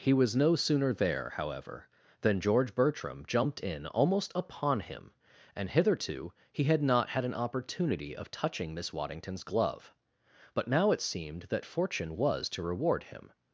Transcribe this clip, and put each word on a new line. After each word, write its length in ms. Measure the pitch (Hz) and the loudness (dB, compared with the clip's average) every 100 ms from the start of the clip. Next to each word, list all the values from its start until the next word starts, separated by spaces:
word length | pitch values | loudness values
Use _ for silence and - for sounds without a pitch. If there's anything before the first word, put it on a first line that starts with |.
He 120 | - | 4
was 220 | 135 123 | 4 4
no 200 | 120 151 | 4 4
sooner 380 | 165 - 143 135 | 4 2 2 2
there, 400 | 110 92 71 60 | 2 2 2 -4
however, 520 | - 76 67 - 58 - _ _ _ | -4 -4 -4 -8 -14 -16 _ _ _
than 200 | 113 98 | 2 4
George 320 | 101 113 127 | 4 4 4
Bertram 500 | - 139 147 73 69 | 2 2 2 -8 -10
jumped 360 | 71 - 147 - | -2 0 0 -2
in 260 | - 78 | -6 -6
almost 460 | - - 151 196 - | -2 2 4 2 -2
upon 460 | 180 180 - 143 123 | -6 -6 -4 0 0
him, 320 | - - - _ _ - - | -2 -12 -14 _ _ -20 -14
and 140 | - 95 | -8 2
hitherto 640 | 147 175 175 - 69 80 _ _ | 2 4 0 -2 -6 -8 _ _
he 120 | - | -2
had 180 | 143 160 | 2 4
not 280 | 139 123 113 | 4 2 2
had 140 | 135 | -2
an 120 | 123 | -2
opportunity 800 | 113 120 131 127 - 170 85 71 | -2 -2 -4 -6 -2 0 0 -4
of 160 | - - | -10 -10
touching 420 | - 160 - 82 | -4 -4 -4 -6
Miss 180 | 80 87 | -6 -6
Waddington's 520 | 78 73 76 - 92 | -6 -6 -6 -8 -10
glove. 500 | - 101 90 - - _ _ _ _ _ - | -2 2 2 -2 -16 _ _ _ _ _ -6
But 160 | - - | -4 0
now 220 | 139 208 | 2 2
it 100 | 156 | 0
seemed 400 | - 92 78 82 90 | -2 -6 -8 -10 -4
that 160 | 107 - | -6 -4
fortune 500 | - 190 - 82 82 | -4 -4 -4 -6 -2
was 320 | 135 73 - | 0 0 -4
to 140 | - | -6
reward 420 | 85 90 120 104 - | -4 -2 0 0 -4
him. 220 | - - _ _ | -16 -18 _ _